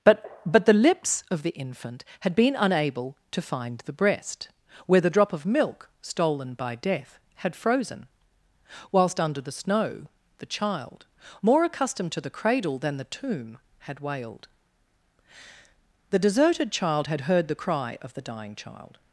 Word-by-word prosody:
But 210 +1 +5
but 220 +6 +6
the 220 - +9
lips 330 - +4
of 180 -5 -3
the 170 - -1
infant 125 -4 -11 0.2
had 190 -3 -1
been 255 +5 +5
unable 145 - 0 0.2
to 185 - -3
find 120 -8 -7
the 150 - -10
breast, 200 +7 0 0.4
where 185 +1 +7
the 175 0 +2
drop 205 +3 +5
of 175 -3 -7
milk, 270 +10 0
stolen 145 -8 -2
by 125 -2 -6
death, 145 +2 -4 0.2
had 185 -3 -5
frozen, 240 +1 -1 0.8
whilst 185 -1 +4
under 155 -4 -1
the 140 - -11
snow 205 +9 -2 0.3
the - - -13
child, 210 -1 -5 0.4
more 285 +10 +6
accustomed 250 - -3
to 165 - -4
the 140 -2 -9
cradle 220 - 0
than 145 -1 -3
the 135 - -8
tomb, 130 - -7 0.2
had 140 -1 -12
wailed. 135 -7 -8 1.6
The 195 - +4
deserted 290 - +3
child 150 -6 0
had 155 -4 -3
heard 175 +1 +2
the 150 - -3
cry 140 -9 -3
of 130 -2 -14
the 135 - -10
dying 110 -4 -11
child. - - -16
170 Hz, 160 wpm, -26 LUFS, 135-210 Hz, 1.6 s, the